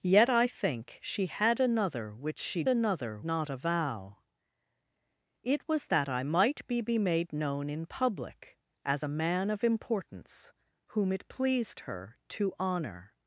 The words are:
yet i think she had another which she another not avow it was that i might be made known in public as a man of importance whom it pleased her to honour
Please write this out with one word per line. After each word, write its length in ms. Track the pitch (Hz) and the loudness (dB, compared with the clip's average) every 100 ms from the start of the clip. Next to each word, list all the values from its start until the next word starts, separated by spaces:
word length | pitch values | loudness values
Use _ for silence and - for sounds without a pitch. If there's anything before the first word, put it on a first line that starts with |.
yet 280 | 185 190 240 | 6 6 6
i 180 | 233 240 | 4 2
think 520 | - 180 120 - - | 0 -2 -2 -8 -14
she 260 | - - 185 | -8 -4 -4
had 320 | - 220 233 | 0 0 2
another 540 | 254 226 190 127 107 | 2 2 0 -2 -6
which 260 | 107 147 - | -6 -6 -6
she 240 | - 180 151 | -4 0 0
another 540 | 240 226 175 117 107 | 2 2 0 -2 -4
not 260 | 160 165 143 | -2 -2 -2
avow 680 | 131 165 170 151 110 95 104 _ _ _ _ _ _ _ _ _ _ _ _ | -2 0 0 0 -4 -8 -16 _ _ _ _ _ _ _ _ _ _ _ _
it 240 | 233 285 - | -2 -2 2
was 200 | 311 - | -2 2
that 200 | 165 143 | 0 2
i 160 | 127 | -2
might 420 | 139 165 226 - - | 2 4 4 0 -4
be 300 | 240 226 226 | -2 0 2
made 360 | 196 165 170 | 2 2 0
known 360 | 151 151 143 143 | -2 0 0 -2
in 160 | 151 | -4
public 720 | 165 - 254 180 101 - - _ _ _ | -6 0 0 0 -8 -10 -20 _ _ _
as 180 | - 143 | -2 -2
a 60 | 143 | 0
man 420 | 151 165 180 202 | 0 0 0 0
of 140 | 208 | 0
importance 880 | 233 226 - 214 - 95 - - - _ _ _ _ | 2 0 0 -4 -2 -14 -12 -14 -14 _ _ _ _
whom 240 | 214 190 | -2 0
it 160 | 190 - | -2 -6
pleased 540 | - 262 262 226 - | -2 2 2 0 -6
her 360 | - 95 98 - _ | -6 -6 -8 -16 _
to 240 | - 196 - | -2 -2 0
honour 540 | 185 180 135 87 95 _ | -2 0 -2 -6 -14 _